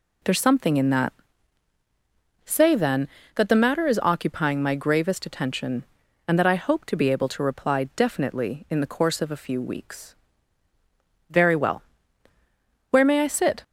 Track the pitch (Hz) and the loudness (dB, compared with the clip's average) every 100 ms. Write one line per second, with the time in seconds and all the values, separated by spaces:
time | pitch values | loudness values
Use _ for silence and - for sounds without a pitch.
0 | _ _ - 185 262 269 170 143 135 131 | _ _ -2 0 2 2 2 2 2 2
1 | 127 _ _ _ _ _ _ _ _ _ | 0 _ _ _ _ _ _ _ _ _
2 | _ _ _ _ - - 320 277 151 135 | _ _ _ _ -10 4 4 4 2 0
3 | 135 - - - 214 220 240 294 320 208 | -2 -10 -10 -2 2 4 4 0 0 0
4 | - 175 156 - 151 143 143 139 147 151 | 0 0 -4 -2 -2 0 -2 -2 0 0
5 | 165 185 - - 131 - 131 127 - _ | 0 -4 -10 -6 -6 -4 -6 -6 -8 _
6 | _ _ - 170 180 185 - - - 170 | _ _ 0 2 2 2 -2 -4 -2 -2
7 | 139 135 135 - 139 - - 139 135 - | 0 0 -2 -2 -4 -4 -4 -2 -4 -2
8 | 240 - 135 127 113 139 - 156 143 - | -2 0 -4 -4 -6 -6 -6 -4 -4 -2
9 | 165 - 156 151 - 127 123 - _ - | -2 -2 -6 -8 -8 -8 -6 -10 _ -20
10 | - _ _ _ _ _ _ _ _ _ | -20 _ _ _ _ _ _ _ _ _
11 | _ _ _ 165 175 160 120 - _ _ | _ _ _ 2 2 2 0 -4 _ _
12 | _ _ _ _ _ _ _ _ _ 262 | _ _ _ _ _ _ _ _ _ 2
13 | 269 294 294 - 349 - - | 4 2 -2 0 -2 -2 -10